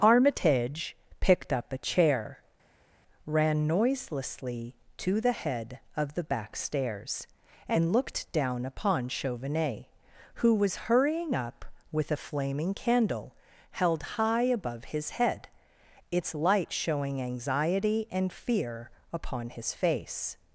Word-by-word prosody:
Armitage 165 - +5 0.2
picked 180 -6 +4
up 125 +1 -2
a 130 - -3
chair, 140 -7 +2 0.9
ran 155 0 +3
noiselessly 140 - -1 0.2
to 195 +4 0
the 245 +2 +4
head 125 - -4 0.2
of 150 -1 -1
the 175 - -1
back 115 -9 -4
stairs, 125 -8 -3 0.4
and 165 +1 +3
looked 250 +4 0
down 130 -7 0
upon 135 - 0
Chauvenet, 135 +1 -2 0.5
who 230 -1 +5
was 205 -3 +1
hurrying 285 +5 +3
up 120 - -4 0.3
with 155 0 -1
a 150 - 0
flaming 145 +6 -2
candle 240 -2 +1 0.4
held 165 -4 +1
high 225 +2 +1
above 170 - -1
his 150 +1 -4
head, 240 0 +1 0.6
its 175 -2 -1
light 180 +4 +3
showing 140 -4 -1
anxiety 150 - 0
and 185 0 0
fear 120 - -3 0.2
upon 125 -8 -5
his 115 -2 -4
face. - - -1
155 Hz, 120 wpm, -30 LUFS, 130-205 Hz, 0.9 s, Armitage